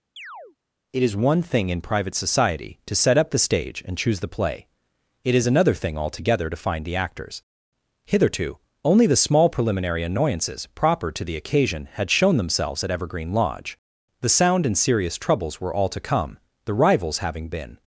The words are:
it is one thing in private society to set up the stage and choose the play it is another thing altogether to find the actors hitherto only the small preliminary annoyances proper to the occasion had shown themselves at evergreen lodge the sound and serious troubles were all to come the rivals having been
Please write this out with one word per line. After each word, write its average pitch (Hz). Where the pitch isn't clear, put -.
it 127
is 110
one 147
thing 107
in 87
private 98
society 90
to 104
set 127
up 156
the -
stage 78
and 92
choose 110
the 90
play 85
it 123
is 123
another 135
thing 78
altogether 85
to 85
find 80
the 82
actors -
hitherto 117
only 208
the 143
small 156
preliminary 92
annoyances 92
proper 156
to -
the 82
occasion 85
had 101
shown 180
themselves 82
at 92
evergreen 85
lodge 78
the 123
sound 180
and 104
serious 101
troubles 90
were 90
all 95
to -
come 85
the 107
rivals 107
having 80
been 73